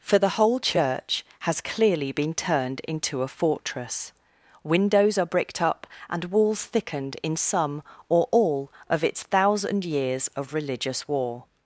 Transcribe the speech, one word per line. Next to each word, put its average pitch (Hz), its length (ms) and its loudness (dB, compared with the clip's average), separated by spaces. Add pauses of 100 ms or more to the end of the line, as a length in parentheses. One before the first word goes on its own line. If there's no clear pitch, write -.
For - 180 2
the 196 100 4
whole 220 300 2
church - 640 -2 (180)
has - 200 -2
clearly 170 500 0
been 151 220 -2
turned 135 480 -2
into 156 400 -4
a 131 80 -2
fortress, - 840 -4 (520)
windows 202 540 4
are 180 80 2
bricked - 360 -2
up - 260 0 (220)
and 170 160 -4
walls 214 400 2
thickened 139 580 -4
in 160 140 -2
some 151 440 -2 (280)
or 170 220 4
all 151 400 2 (180)
of 156 140 2
its - 200 -2
thousand 196 600 2
years 135 500 -2
of 139 180 -6
religious 135 540 -4
war. 123 380 -2 (200)